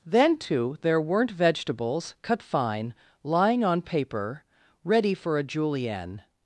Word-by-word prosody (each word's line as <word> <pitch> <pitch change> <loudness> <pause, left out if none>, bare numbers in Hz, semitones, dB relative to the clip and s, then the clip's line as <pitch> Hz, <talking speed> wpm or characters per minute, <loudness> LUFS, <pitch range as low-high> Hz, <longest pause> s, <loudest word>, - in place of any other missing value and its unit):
Then, 270 - +5
too, 125 - -2
there 160 -1 +3
weren't 200 +10 +1
vegetables, 165 - 0
cut 235 -1 -1
fine, 115 -6 -3 0.3
lying 195 +11 +3
on 175 -3 +2
paper, 130 - -4 0.4
ready 210 +1 +3
for 165 -4 -2
a 145 - 0
Julienne." 120 - -4
160 Hz, 130 wpm, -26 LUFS, 120-190 Hz, 0.4 s, Then